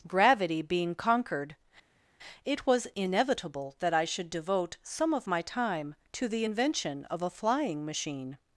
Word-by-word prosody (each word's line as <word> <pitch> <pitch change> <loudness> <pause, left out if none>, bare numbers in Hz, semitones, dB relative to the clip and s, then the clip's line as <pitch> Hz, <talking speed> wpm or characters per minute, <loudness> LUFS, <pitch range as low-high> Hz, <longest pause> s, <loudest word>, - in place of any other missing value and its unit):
Gravity 185 -4 +6
being 175 +1 -1
conquered, 225 -10 +1 0.9
it 280 +2 -2
was 250 -3 +4
inevitable 185 - 0
that 175 -2 +1
I 160 0 +4
should 170 +1 -4
devote 175 +1 -2
some 320 0 0
of 235 -9 -3
my 175 -2 +1
time 170 -10 -3 0.2
to 250 - -2
the 225 0 -1
invention 215 - 0
of 175 +1 -6
a 180 - -1
flying 215 - 0
machine. 140 -3 -5
180 Hz, 145 wpm, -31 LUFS, 160-235 Hz, 0.9 s, Gravity